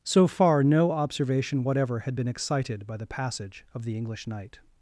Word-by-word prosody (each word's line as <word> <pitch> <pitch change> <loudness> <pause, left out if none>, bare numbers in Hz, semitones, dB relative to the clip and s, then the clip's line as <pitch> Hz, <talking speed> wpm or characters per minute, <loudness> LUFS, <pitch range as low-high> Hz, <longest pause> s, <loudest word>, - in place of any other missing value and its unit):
So 190 -2 +6
far 170 -6 +4
no 155 +5 +5
observation 140 -3 -1
whatever 135 -3 -1
had 130 +3 -6
been 125 -1 -3
excited 125 -4 -3
by 110 +1 -10
the 110 0 -11
passage 110 -7 -7
of 125 - -9
the 115 -1 -6
English 115 0 -8
knight. 105 -4 -11
130 Hz, 185 wpm, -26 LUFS, 115-145 Hz, -, So